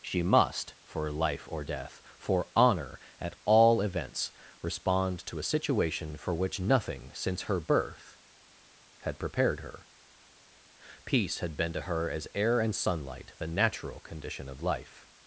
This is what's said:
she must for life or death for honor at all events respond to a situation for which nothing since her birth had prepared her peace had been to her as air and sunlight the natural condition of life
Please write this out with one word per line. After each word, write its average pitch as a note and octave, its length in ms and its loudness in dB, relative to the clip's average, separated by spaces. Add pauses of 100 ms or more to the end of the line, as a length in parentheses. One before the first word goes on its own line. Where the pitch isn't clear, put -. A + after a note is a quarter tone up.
she F2 220 -2
must F#2 600 2
for D#2 280 -4
life D2+ 400 -2
or D#2 120 -4
death C#2 380 -6 (160)
for - 380 0
honor F2+ 440 4 (200)
at E2+ 160 -6 (100)
all A2+ 360 8
events F2 500 -2 (300)
respond F#2 640 0
to - 100 -6
a D2+ 60 -4
situation E2+ 760 -2
for - 160 -2
which F2+ 260 0
nothing F2+ 540 0
since F#2 300 -4
her F#2+ 160 0
birth - 580 -2 (840)
had - 160 -4
prepared E2 420 0
her - 260 -14 (1160)
peace G#2+ 340 0
had D#2+ 180 -4
been E2 180 -2
to D#2 80 -2
her E2 280 -2
as D#2 240 -4
air A2+ 240 2
and A2 160 0
sunlight C#2+ 600 -4
the D#2+ 100 -6
natural E2 540 0
condition D2 480 -8
of C#2 140 -10
life C#2+ 440 -4 (200)